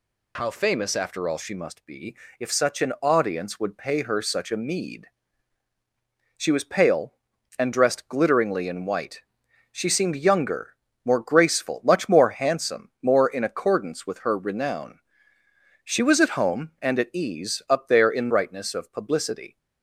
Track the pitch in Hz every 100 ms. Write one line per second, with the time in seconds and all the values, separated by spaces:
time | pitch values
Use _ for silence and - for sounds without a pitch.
0 | _ _ _ - 117 - 208 156 101 107
1 | 92 92 87 78 - 98 80 - - 69
2 | 92 - - _ 117 - 143 - 139 -
3 | 143 165 117 82 101 - 107 - 131 151
4 | 113 107 - 95 - 110 120 175 80 57
5 | - _ _ _ _ _ _ _ _ _
6 | _ _ _ _ - 143 - - 156 85
7 | 98 _ _ _ _ - 127 120 123 -
8 | _ 131 160 127 110 92 90 90 92 95
9 | 78 - _ _ _ _ _ - 180 -
10 | 185 143 170 196 131 67 - _ _ _
11 | 120 123 - 156 170 - - 65 123 185
12 | - 170 117 - 139 165 - - - _
13 | 123 135 135 - 110 - 196 185 95 80
14 | - 92 120 104 98 101 139 90 65 -
15 | _ _ _ _ _ _ _ _ - -
16 | 247 302 330 - 98 92 160 _ 135 127
17 | 120 180 139 80 101 - - - _ 120
18 | 110 127 120 110 92 95 - 95 - -
19 | 107 151 - - - _ _ _